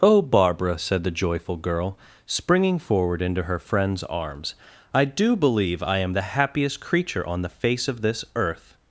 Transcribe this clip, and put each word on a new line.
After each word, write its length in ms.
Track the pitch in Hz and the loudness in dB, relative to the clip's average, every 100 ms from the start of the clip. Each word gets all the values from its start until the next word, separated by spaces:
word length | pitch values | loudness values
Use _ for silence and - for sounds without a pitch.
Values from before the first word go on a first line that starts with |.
"Oh, 200 | 196 214 | 8 6
Barbara!" 560 | 151 113 92 85 90 87 | 6 4 4 2 -2 -2
said 240 | - 92 | -2 -2
the 80 | 90 | 0
joyful 460 | 82 90 85 - 87 | -2 -2 -2 -4 -6
girl, 420 | 87 85 92 98 - - | -2 -2 -2 -6 -20 -20
springing 540 | - - - 180 190 180 | -8 -6 0 2 2 -2
forward 420 | - 101 90 85 | 0 0 2 0
into 220 | 90 90 | -2 -2
her 160 | 85 90 | -2 -4
friend's 420 | - 104 98 92 | 0 0 0 -2
arms; 500 | - 85 78 71 - - - - _ | -4 -6 -6 -8 -12 -14 -20 -20 _
"I 100 | 131 | 0
do 300 | 139 143 220 | 0 0 0
believe 480 | 226 143 110 92 85 | 2 2 2 0 -2
I 160 | 76 95 | -2 0
am 140 | 92 | 0
the 200 | 92 98 | -2 -2
happiest 460 | 135 139 147 139 - | -2 -2 -2 -4 -6
creature 440 | - 170 175 95 | -2 -2 -2 -6
on 200 | 85 87 | -4 -4
the 100 | 90 | -4
face 340 | - 117 123 - | -2 -2 0 -4
of 140 | 120 | -2
this 240 | 107 113 - | -2 -2 -6
earth!" 420 | 120 90 82 - _ _ | -2 -2 -4 -14 _ _